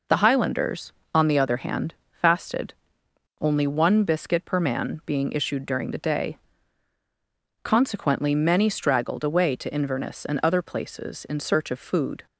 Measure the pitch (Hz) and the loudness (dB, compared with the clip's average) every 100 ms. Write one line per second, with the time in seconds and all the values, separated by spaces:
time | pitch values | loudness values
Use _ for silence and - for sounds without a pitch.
0 | _ 170 208 262 180 - - - - _ | _ 4 4 4 2 0 -2 -4 -12 _
1 | _ 160 156 147 135 123 - 110 165 - | _ 2 4 4 2 0 -2 -4 -4 -8
2 | _ _ 170 175 - - - _ _ _ | _ _ 2 2 -2 -6 -6 _ _ _
3 | _ _ _ _ 156 147 143 147 170 214 | _ _ _ _ 0 2 0 2 4 4
4 | 190 156 - 175 - 180 160 117 - 156 | 2 0 0 -4 0 0 0 0 -4 -6
5 | - 139 139 147 - 139 135 131 147 - | -4 -2 0 -2 -4 -6 -4 -4 -4 -4
6 | 160 147 - - _ _ _ _ _ _ | -2 -2 -4 -8 _ _ _ _ _ _
7 | _ _ _ _ _ _ - 226 262 - | _ _ _ _ _ _ 0 2 2 0
8 | - 135 147 147 160 180 214 - - 131 | 0 2 2 2 2 4 2 0 0 2
9 | 120 123 147 165 175 127 - 147 139 131 | 0 -4 0 2 2 -2 -4 -4 -2 -4
10 | 135 - - 147 160 180 - - - - | -6 -8 -6 0 2 0 -2 -6 -6 -8
11 | - - - 151 - 156 - 165 - 175 | -10 -12 -6 -6 0 -2 0 -8 -2 -2
12 | 127 - - | -2 -6 -14